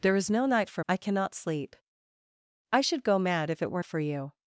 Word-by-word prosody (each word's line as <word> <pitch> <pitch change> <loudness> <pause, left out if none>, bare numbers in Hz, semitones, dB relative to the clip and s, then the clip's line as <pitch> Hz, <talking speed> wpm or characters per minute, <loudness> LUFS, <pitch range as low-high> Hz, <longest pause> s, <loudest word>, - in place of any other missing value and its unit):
There 190 -1 +5
is 195 +1 +1
no 240 +5 +3
night 230 -7 +3
for; 165 - -5
I 180 - +3
cannot 195 0 -1
sleep. 155 -5 -5 1.0
I 250 - +6
should 275 0 +1
go 205 -4 +4
mad 175 -4 +1
if 160 - -4
it - - -1
were 180 -1 -3
for 165 - -4
you. 145 -2 -4
190 Hz, 225 wpm, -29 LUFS, 165-210 Hz, 1.0 s, I